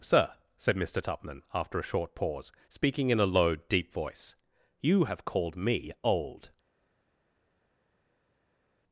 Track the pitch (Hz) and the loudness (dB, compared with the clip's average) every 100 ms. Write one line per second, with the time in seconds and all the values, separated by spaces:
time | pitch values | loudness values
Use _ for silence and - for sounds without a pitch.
0 | - 160 92 - _ _ - 95 85 - | 6 4 4 -6 _ _ -2 0 -2 -4
1 | - 78 80 69 _ 90 80 92 - 95 | -4 -8 -10 -14 _ -6 -2 -4 -2 -2
2 | 85 - 87 71 - _ _ - 139 139 | -4 -4 -6 -6 -12 _ _ -2 0 2
3 | 131 113 98 92 85 80 _ 95 82 90 | 2 4 4 4 4 0 _ -2 -2 -6
4 | 76 - - - _ _ _ _ 143 196 | -6 -8 -16 -18 _ _ _ _ 2 2
5 | 147 92 - 95 85 90 101 101 73 - | 2 -2 -2 -2 -2 -2 -2 -2 -4 -4
6 | 120 92 71 - - _ _ _ _ _ | 0 0 -2 -10 -20 _ _ _ _ _
7 | _ _ _ _ _ _ _ _ _ _ | _ _ _ _ _ _ _ _ _ _
8 | _ _ _ _ _ _ _ _ _ | _ _ _ _ _ _ _ _ _